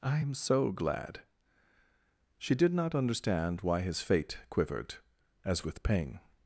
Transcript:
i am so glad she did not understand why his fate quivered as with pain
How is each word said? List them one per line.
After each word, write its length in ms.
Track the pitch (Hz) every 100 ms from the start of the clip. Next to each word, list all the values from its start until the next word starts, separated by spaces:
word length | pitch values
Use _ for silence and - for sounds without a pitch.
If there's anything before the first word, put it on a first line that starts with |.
i 160 | 135 151
am 160 | 139
so 380 | 135 - 135 127
glad 500 | 95 78 67 - - - _ _ _ _ _ _ _ _ _ _ _
she 180 | - 131
did 180 | 175
not 220 | 175 165 151
understand 680 | 127 113 - 87 85 87
why 200 | 90 87
his 200 | 92 78
fate 400 | - 90 73 - -
quivered 460 | - 76 64 - - _ _ _ _
as 200 | - 87
with 180 | 85 -
pain 380 | - 101 69 55 - _